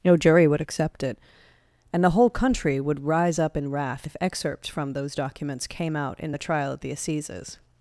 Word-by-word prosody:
No 175 Hz, -1 st, +8 dB
jury 165 Hz, +1 st, +8 dB
would 150 Hz, +1 st, +2 dB
accept 160 Hz, -2 st, -3 dB
it; 130 Hz, -2 st, -3 dB, 0.8 s
and 175 Hz, +1 st, +2 dB
the 180 Hz, -, +7 dB
whole 240 Hz, +7 st, +7 dB
country 225 Hz, -, +1 dB
would 140 Hz, 0 st, -3 dB
rise 165 Hz, +2 st, +2 dB
up 155 Hz, -2 st, 0 dB
in 140 Hz, -2 st, -4 dB
wrath 140 Hz, 0 st, -4 dB
if 155 Hz, -, -11 dB
excerpts 180 Hz, -5 st, -3 dB
from 145 Hz, -3 st, -5 dB
those 140 Hz, 0 st, -6 dB
documents 140 Hz, -1 st, -5 dB
came 160 Hz, -3 st, -4 dB
out 140 Hz, -2 st, -4 dB
in 150 Hz, -, -6 dB
the 145 Hz, -, -5 dB
trial 150 Hz, -4 st, -2 dB
at -, -, -11 dB
the -, -, -7 dB
Assizes. 150 Hz, 0 st, -6 dB
150 Hz, 210 wpm, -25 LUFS, 140-165 Hz, 0.8 s, No